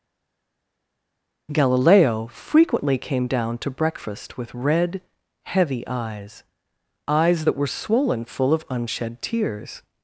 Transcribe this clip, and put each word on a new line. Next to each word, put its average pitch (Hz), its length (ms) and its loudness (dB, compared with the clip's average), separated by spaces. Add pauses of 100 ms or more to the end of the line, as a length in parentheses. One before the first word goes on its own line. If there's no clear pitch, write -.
(1500)
Galileo 127 760 4
frequently 233 680 2
came 127 300 -2
down 120 320 -2
to 139 140 -4
breakfast - 680 -6
with 123 180 -10
red, 170 460 0 (440)
heavy 143 440 0
eyes, 110 560 -8 (640)
eyes 160 380 2
that 156 140 2
were 143 100 0
swollen 208 580 -2
full 135 280 0
of 160 180 0
unshed 120 500 -4
tears. 127 600 -4 (220)